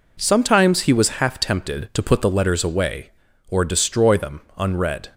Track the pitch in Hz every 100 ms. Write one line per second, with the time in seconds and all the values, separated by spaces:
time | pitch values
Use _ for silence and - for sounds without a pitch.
0 | _ - - 214 247 208 185 180 - 117
1 | 110 - 131 - - 98 78 71 - -
2 | - - 101 95 95 85 87 87 85 67
3 | - _ _ _ - 92 85 90 - 117
4 | 113 101 73 71 _ - 95 90 85 67
5 | -